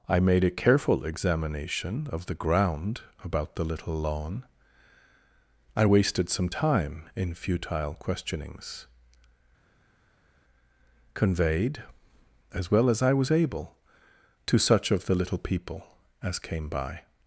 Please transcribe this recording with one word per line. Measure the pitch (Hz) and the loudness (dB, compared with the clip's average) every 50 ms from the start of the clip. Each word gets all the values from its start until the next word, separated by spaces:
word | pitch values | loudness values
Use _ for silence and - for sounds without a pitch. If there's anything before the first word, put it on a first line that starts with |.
| _ | _
I | - 92 90 | 2 4 4
made | 92 92 92 92 90 | 6 6 6 6 4
a | 90 | 2
careful | - - - 120 131 147 - - 104 67 69 | 0 2 4 4 4 4 4 2 0 0 0
examination | 80 82 - - 92 82 80 80 76 76 73 73 80 - - - 87 101 143 151 - | -6 -6 -2 -2 0 0 0 -2 -4 -4 -6 -6 -6 -6 -6 -4 -4 -6 -6 -6 -6
of | 80 82 87 | -8 -8 -6
the | - 82 | -8 -8
ground | - - 80 82 95 101 90 80 73 82 104 117 - - - _ _ - | -4 0 2 2 2 2 0 -2 -4 -4 -6 -6 -8 -12 -20 _ _ -8
about | 87 - 78 78 - _ | -4 -4 -4 -4 -4 _
the | - 82 | -4 -4
little | 80 80 78 - 85 80 | -4 -4 -6 -6 -6 -4
lawn. | 78 78 76 76 76 76 80 95 123 - _ _ _ _ _ _ _ _ _ _ _ _ _ _ _ _ _ _ _ _ _ _ _ _ _ _ | -2 -2 -2 -4 -4 -6 -6 -8 -10 -12 _ _ _ _ _ _ _ _ _ _ _ _ _ _ _ _ _ _ _ _ _ _ _ _ _ _
I | 110 107 | 2 6
wasted | 104 101 101 98 - - - 90 - | 6 6 6 6 4 0 -2 -2 -2
some | - - 92 | -2 -2 -2
time | 87 - - - 156 143 104 78 71 76 78 78 - _ | -2 -2 0 0 2 2 2 0 -2 -8 -12 -16 -12 _
in | 110 95 87 82 | -4 -4 -4 -6
futile | - - - 90 85 - - 85 78 76 73 76 | -6 -2 -2 -2 -2 -2 -4 -4 -4 -4 -4 -6
questionings, | - - - 90 - - - 90 78 73 76 76 73 - - - - - _ _ _ _ _ - _ _ _ _ _ _ _ _ _ _ _ _ _ _ _ _ _ _ _ _ _ _ _ _ _ _ _ _ _ _ _ _ _ _ _ _ _ _ _ _ | -8 -6 -6 -6 -4 -4 -6 -6 -6 -8 -10 -12 -14 -14 -14 -16 -16 -18 _ _ _ _ _ -20 _ _ _ _ _ _ _ _ _ _ _ _ _ _ _ _ _ _ _ _ _ _ _ _ _ _ _ _ _ _ _ _ _ _ _ _ _ _ _ _
conveyed, | - 110 95 90 85 85 80 78 82 101 135 - - - - - - _ _ _ _ _ _ _ _ _ _ | 0 0 2 2 2 2 2 2 2 0 -2 -4 -6 -14 -18 -20 -20 _ _ _ _ _ _ _ _ _ _
as | - 92 90 - | -8 -6 -2 2
well | 104 107 123 127 | 2 4 4 4
as | 113 104 | 2 2
I | 131 131 | 2 2
was | 139 135 131 131 | 4 2 2 2
able, | 160 165 170 139 - 76 78 - _ _ _ _ _ _ _ _ _ _ _ _ _ _ _ | 2 2 2 0 -2 -8 -10 -10 _ _ _ _ _ _ _ _ _ _ _ _ _ _ _
to | - - 110 | 2 2 2
such | - - 117 101 - - | 6 6 4 4 4 0
of | 104 90 - | -2 -2 2
the | - 95 | 0 0
little | 90 90 - 98 90 | 0 0 -2 -4 -6
people | - - 98 87 - - 80 - - - _ _ _ _ _ _ | -2 -2 -4 -4 -4 -6 -12 -12 -12 -16 _ _ _ _ _ _
as | - 92 87 - | -8 -6 -6 -6
came | - - 92 80 78 76 | -8 -6 -6 -6 -6 -4
by. | - 69 65 67 - - - _ _ _ _ | -4 -6 -6 -6 -10 -12 -16 _ _ _ _